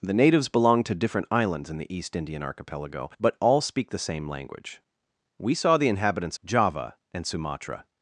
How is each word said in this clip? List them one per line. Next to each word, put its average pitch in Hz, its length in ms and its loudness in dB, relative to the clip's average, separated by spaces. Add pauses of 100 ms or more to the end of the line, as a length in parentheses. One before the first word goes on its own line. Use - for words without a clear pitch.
The 98 120 0
natives 143 340 6
belong 117 360 4
to 107 100 -2
different 104 340 -2
islands 98 400 0
in 78 80 -8
the 78 160 -8
East 90 220 -8
Indian 78 260 -6
archipelago, 71 760 -10
but 113 200 2
all 131 220 6
speak - 300 -4
the 104 80 -6
same 78 280 -6
language: 69 540 -12 (560)
we 117 160 -2
saw 165 240 4
the 143 120 4
inhabitants 95 540 0
Java, 90 520 0 (180)
and 87 120 -8
Sumatra. 71 600 -8 (180)